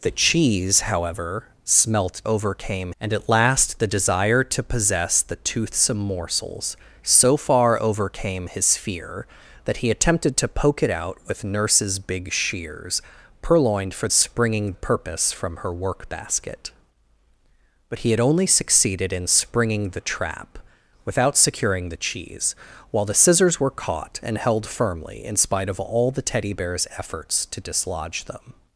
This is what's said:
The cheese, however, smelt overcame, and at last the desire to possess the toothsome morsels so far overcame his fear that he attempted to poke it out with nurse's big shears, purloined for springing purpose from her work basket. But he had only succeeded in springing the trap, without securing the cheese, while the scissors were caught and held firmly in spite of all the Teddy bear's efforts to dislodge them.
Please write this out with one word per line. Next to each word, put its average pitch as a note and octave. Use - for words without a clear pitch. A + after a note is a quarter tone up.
The G#2
cheese, G2+
however, F2
smelt -
overcame, G2
and G#2+
at -
last A#2
the A2+
desire G#2
to -
possess F#2+
the -
toothsome -
morsels -
so -
far B2
overcame G2
his -
fear F2+
that -
he A#2+
attempted E3
to -
poke -
it A#2+
out E2+
with -
nurse's G#2
big F#2
shears, D#2+
purloined G#2+
for -
springing G#2+
purpose -
from E2+
her F2+
work F2+
basket. -
But -
he A#2
had A2
only D#3+
succeeded F#2+
in F2+
springing G#2+
the -
trap, -
without B2+
securing F#2
the E2+
cheese, -
while G#2
the G#2
scissors F3
were C3+
caught -
and A2+
held A2
firmly F#2
in G#2+
spite G2
of F#2+
all A#2+
the C3
Teddy G2+
bear's F2+
efforts -
to -
dislodge E2
them. -